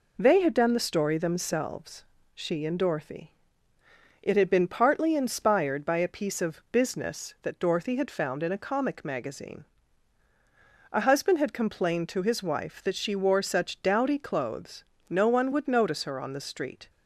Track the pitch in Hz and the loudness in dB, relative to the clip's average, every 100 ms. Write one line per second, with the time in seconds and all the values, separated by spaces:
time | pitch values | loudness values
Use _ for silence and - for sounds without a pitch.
0 | _ - 214 370 349 - 233 240 - 165 | _ 4 6 8 6 4 2 2 0 0
1 | 151 160 170 175 - 160 - - - - | 2 0 0 -2 -2 -4 -4 -8 -14 -20
2 | _ _ _ - - 160 156 175 185 151 | _ _ _ -14 -6 -4 -2 0 0 -2
3 | - - 160 _ _ _ _ _ _ - | -6 -16 -16 _ _ _ _ _ _ -20
4 | _ _ - 196 190 185 180 - 254 - | _ _ 0 2 4 4 2 4 4 4
5 | 320 311 254 - 220 208 143 139 147 170 | 2 2 -2 0 2 2 0 -2 -2 0
6 | 175 - 202 - 170 - _ 233 254 - | -2 -4 -6 -4 -4 -6 _ 0 0 -2
7 | - - - - 156 - 175 170 208 247 | -8 -8 -14 -10 -10 -2 0 0 0 -4
8 | 294 - 147 139 165 202 - 277 254 - | -4 -4 -4 -2 -4 -4 -4 -2 -2 -4
9 | 156 131 135 143 - - - _ _ _ | -8 -6 -8 -12 -14 -16 -20 _ _ _
10 | _ _ _ _ _ _ _ _ _ 214 | _ _ _ _ _ _ _ _ _ 0
11 | 214 277 - 339 277 - 220 - 180 170 | 4 4 4 2 2 0 -4 0 -2 0
12 | 170 190 185 233 180 143 - - 196 185 | -2 -2 -2 -2 -2 -4 -4 -6 -6 -4
13 | - 202 190 190 190 185 175 - 185 208 | -4 0 2 2 2 -2 -2 -4 0 2
14 | 262 285 - 170 120 67 - - _ _ | 2 -2 -2 -2 -2 -6 -12 -18 _ _
15 | _ 175 220 247 262 294 285 247 202 147 | _ 2 4 4 2 -2 0 2 2 -2
16 | - 135 135 135 - - 127 - - _ | -6 -8 -8 -8 -10 -8 -10 -10 -20 _